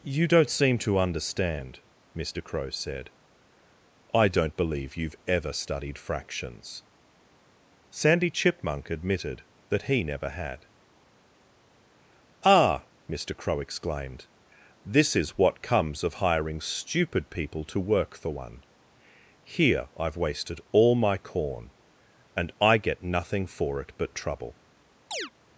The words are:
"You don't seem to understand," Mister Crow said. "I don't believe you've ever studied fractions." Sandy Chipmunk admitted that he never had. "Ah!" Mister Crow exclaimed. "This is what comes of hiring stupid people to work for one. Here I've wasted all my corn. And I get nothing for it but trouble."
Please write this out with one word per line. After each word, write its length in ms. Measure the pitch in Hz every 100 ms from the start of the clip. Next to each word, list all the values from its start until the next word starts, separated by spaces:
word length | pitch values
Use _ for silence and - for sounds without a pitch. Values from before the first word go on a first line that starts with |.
"You 240 | 143 139 165
don't 220 | 165 147
seem 300 | - 139 120
to 180 | - 98
understand," 840 | 92 80 - - 90 76 65 62 _ _ _
Mister 260 | 82 78 87
Crow 300 | - 80 67
said. 400 | - 76 67 64 _ _ _ _ _ _ _ _ _ _
"I 140 | 113 104
don't 280 | 87 80 -
believe 400 | 85 73 69 82
you've 180 | 80 - -
ever 260 | 90 78
studied 460 | - - 71 71 71
fractions." 840 | - 73 - - 67 55 - - _ _ _ _ _ _ _ _ _ _ _
Sandy 400 | - 151 170 170
Chipmunk 580 | - 180 - 82 71 -
admitted 540 | 82 90 95 78 62 - _ _
that 140 | 104
he 200 | - 135
never 260 | 78 71 71
had. 360 | 82 76 65 _ _ _ _ _ _ _ _ _ _ _ _ _ _ _ _ _ _
"Ah!" 440 | 190 202 110 67 - _ -
Mister 280 | 80 -
Crow 240 | - - 76
exclaimed. 680 | 69 - 87 73 67 64 - _ _ _ - _
"This 320 | 98 123 151
is 220 | - 76 -
what 240 | 90 -
comes 420 | - 117 80 73
of 120 | 85
hiring 460 | - 92 80 78 78
stupid 680 | - - - 165 170 98 -
people 340 | - 76 80
to 140 | 80 101
work 380 | 92 104 80 -
for 160 | 82
one. 320 | 69 62 60 _ _ _ _ _ - _ _
Here 480 | - - 147 73 65 -
I've 180 | 82 85
wasted 460 | 82 73 - 78 -
all 220 | 104 120
my 240 | 123 107 98
corn. 540 | - 92 73 60 58 _ _ _ _ _ _ -
And 160 | 85 -
I 180 | 107 113
get 240 | 85 73
nothing 440 | 90 87 87 101 90
for 360 | - 73 69
it 100 | 69 -
but 160 | 73
trouble." 460 | - - 73 60 - _ _ _ _ _ 740 370 _ _